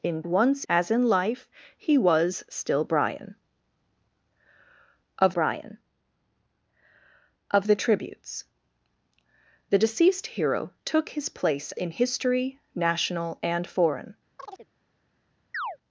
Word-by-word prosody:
In 160 -2 -2
once 235 +11 +2
as 175 +3 +2
in 240 +2 +3
life 220 +4 +1 0.3
he 300 -3 +3
was 175 -5 +3
still - - -1
Brian - - -1 1.8
"of 190 -1 +4
Brian 185 +5 -2 1.7
of 200 0 +3
the 210 - +6
tributes." 215 +1 -2 1.2
The 200 - +5
deceased 335 - +3
hero - - -2
took 315 0 +1
his 295 -2 -4
place 145 -1 -2
in 175 -2 -4
history, 255 +5 0
national 170 -1 -1
and 170 +1 -1
foreign. 170 +2 -1
200 Hz, 95 wpm, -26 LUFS, 170-250 Hz, 1.8 s, the